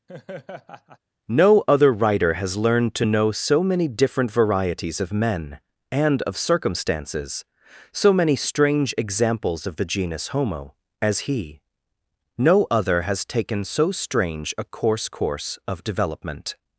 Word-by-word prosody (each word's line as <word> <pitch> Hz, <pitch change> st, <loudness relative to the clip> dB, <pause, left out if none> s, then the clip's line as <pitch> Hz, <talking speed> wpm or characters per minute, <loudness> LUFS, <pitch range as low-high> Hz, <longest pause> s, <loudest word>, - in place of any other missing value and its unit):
No 195 Hz, -, +7 dB
other 145 Hz, -1 st, +7 dB
writer 105 Hz, -6 st, +2 dB
has 95 Hz, +1 st, -4 dB
learned 115 Hz, +1 st, +1 dB
to 120 Hz, -, +1 dB
know 110 Hz, -1 st, +2 dB
so 145 Hz, +8 st, +1 dB
many 180 Hz, -3 st, +1 dB
different 130 Hz, 0 st, 0 dB
varieties 95 Hz, -6 st, 0 dB
of 95 Hz, 0 st, -6 dB
men 100 Hz, -9 st, -3 dB, 0.3 s
and 145 Hz, 0 st, +2 dB
of 100 Hz, -, -5 dB
circumstances, 85 Hz, -, -2 dB, 0.5 s
so 205 Hz, -1 st, +5 dB
many 165 Hz, -6 st, +3 dB
strange 145 Hz, -2 st, +1 dB
examples 110 Hz, -5 st, -1 dB
of 90 Hz, -6 st, -6 dB
the 100 Hz, -, -2 dB
Genus 85 Hz, -3 st, -4 dB
Homo, 95 Hz, -, -4 dB, 0.3 s
as 105 Hz, +5 st, 0 dB
he; 80 Hz, -, -5 dB, 0.8 s
no 175 Hz, +11 st, +5 dB
other 95 Hz, -6 st, +1 dB
has 100 Hz, +1 st, -3 dB
taken 110 Hz, -4 st, -3 dB
so 155 Hz, -, 0 dB
strange 80 Hz, -, -2 dB
a -, -, -6 dB
course 110 Hz, -1 st, -2 dB
course -, -, -5 dB
of -, -, -6 dB
development." -, -, -5 dB
110 Hz, 130 wpm, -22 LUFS, 95-140 Hz, 0.8 s, No